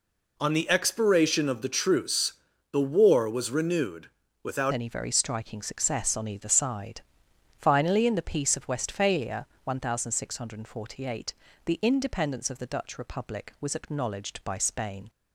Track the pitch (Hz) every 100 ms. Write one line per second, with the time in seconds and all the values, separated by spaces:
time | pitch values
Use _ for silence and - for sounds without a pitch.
0 | _ _ _ _ 147 156 165 180 - -
1 | 214 180 156 - 143 117 123 - - 147
2 | - - - - _ _ _ 143 139 165
3 | 214 135 113 120 110 139 165 175 113 82
4 | - _ _ _ - - 139 131 117 117
5 | 120 - - 117 - 107 - - - 139
6 | - 117 110 101 107 - 135 107 104 -
7 | _ _ _ _ _ _ 160 143 160 208
8 | 233 202 - 156 139 135 - 127 - -
9 | 202 175 113 110 117 _ - 131 127 117
10 | 117 - 110 - 117 110 107 117 107 -
11 | 131 117 - - - _ - 175 220 269
12 | 254 - 147 127 - 127 127 139 - -
13 | 127 - - 104 - _ 143 - - 147
14 | 120 101 104 - - 95 - - 110 98
15 | 104 _ _